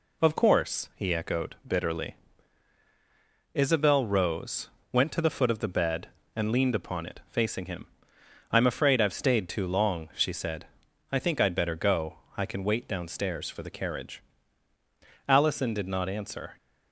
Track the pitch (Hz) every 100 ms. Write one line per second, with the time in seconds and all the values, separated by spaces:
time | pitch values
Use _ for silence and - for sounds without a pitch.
0 | _ _ 160 - 226 107 78 - - _
1 | 92 85 - 85 78 - - 90 87 82
2 | 80 - _ _ _ _ _ _ _ _
3 | _ _ _ _ _ 156 139 156 147 143
4 | 113 98 87 82 - - - _ _ 123
5 | 151 - 156 - 120 107 101 90 85 82
6 | - _ _ - 107 123 131 110 - 87
7 | 82 - - - 113 - 90 82 - _
8 | _ _ - - _ 117 123 - 143 127
9 | 104 - 131 120 90 - 90 92 107 87
10 | 80 - - 87 87 78 - _ _ _
11 | _ 135 175 147 101 90 85 82 101 90
12 | 80 - _ - 98 98 95 113 - 95
13 | 87 - 98 82 76 - 80 - 92 73
14 | 65 - _ _ _ _ _ _ _ _
15 | - _ - 139 151 - 123 104 92 95
16 | 92 101 104 - 73 - _ _ _